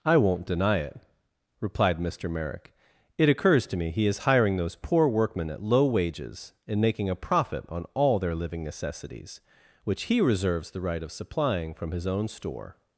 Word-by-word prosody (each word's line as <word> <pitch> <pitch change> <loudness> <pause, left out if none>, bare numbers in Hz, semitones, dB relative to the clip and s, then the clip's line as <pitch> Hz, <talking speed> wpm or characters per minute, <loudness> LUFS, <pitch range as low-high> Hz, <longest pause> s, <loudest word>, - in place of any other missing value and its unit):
"I 160 +1 +6
won't 90 - +2
deny 95 +3 +2
it," 75 -4 -8 0.6
replied 85 -2 +1
Mister 85 +1 -4
Merrick. 80 -2 -7 0.5
"It 155 -2 +7
occurs 145 - +5
to 95 - -4
me 85 -1 -3
he 105 +5 +1
is 100 +3 -2
hiring 120 -8 +5
those 85 -2 -3
poor 165 -3 +3
workmen 110 - 0
at 75 - -10
low 120 +6 +4
wages 90 - -3
and 105 -1 -1
making 110 -2 +1
a 95 - -1
profit 90 - -1
on 85 +1 -7
all 135 -3 +4
their 90 -3 -2
living 85 0 -6
necessities, 75 - -9 0.4
which 95 - -3
he 235 0 +2
reserves 95 - +1
the 95 - -8
right 85 -3 -4
of 80 - -9
supplying 80 -2 -2
from 80 0 -8
his 90 +1 -5
own 100 +4 -1
store. - - -10
95 Hz, 185 wpm, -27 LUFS, 85-110 Hz, 0.6 s, It